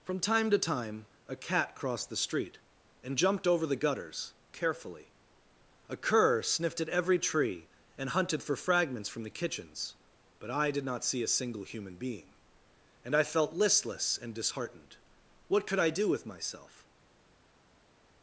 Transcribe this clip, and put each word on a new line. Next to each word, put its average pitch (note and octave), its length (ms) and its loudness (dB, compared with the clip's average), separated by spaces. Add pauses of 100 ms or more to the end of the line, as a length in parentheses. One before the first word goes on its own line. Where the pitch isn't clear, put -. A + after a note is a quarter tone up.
From F#3 160 -4
time A3 300 2
to G3+ 80 6
time, A2 480 -2 (220)
a C3 80 -6
cat E3+ 400 0
crossed B2 340 -4
the A2 80 -6
street, A#2 400 -2 (460)
and C3 160 -4
jumped F#3+ 260 2
over E3+ 220 4
the C#3 80 0
gutters, A2 580 -2 (180)
carefully. F#2+ 600 -6 (760)
A - 80 -6
cur E3 440 4
sniffed E3 400 -2
at D#3+ 80 -2
every F3+ 300 4
tree, A2 480 0 (320)
and C3+ 100 -4
hunted D#3 320 0
for C#3+ 140 -2
fragments C#3+ 540 0
from A#2 120 -8
the A2 80 -6
kitchens, - 680 -6 (440)
but G#2+ 100 -8
I D3 220 2
did C#3 140 -2
not B2 200 -4
see B2+ 160 0
a A2 60 0
single A2+ 360 -2
human F#2+ 340 -8
being, G#2+ 360 -8 (720)
and C3 100 0
I D3+ 60 6
felt D3+ 320 2
listless - 640 2
and A#2 160 -8
disheartened. G#2+ 640 -4 (500)
What G3 200 2
could G3 120 0
I E3 120 4
do G3 180 2
with C#3 160 0
myself? - 640 -10 (1400)